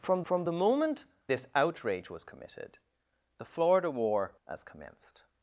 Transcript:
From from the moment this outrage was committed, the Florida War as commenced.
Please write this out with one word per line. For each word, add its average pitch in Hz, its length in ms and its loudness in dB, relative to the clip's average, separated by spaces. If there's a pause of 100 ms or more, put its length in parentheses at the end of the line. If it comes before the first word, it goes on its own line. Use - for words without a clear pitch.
From 185 220 0
from 180 220 0
the 170 80 0
moment 262 520 2 (220)
this 127 280 -2
outrage 139 560 0
was 85 120 -12
committed, - 540 -16 (640)
the 110 60 -10
Florida 175 440 4
War 107 460 0 (100)
as 76 160 -10
commenced. - 640 -20 (180)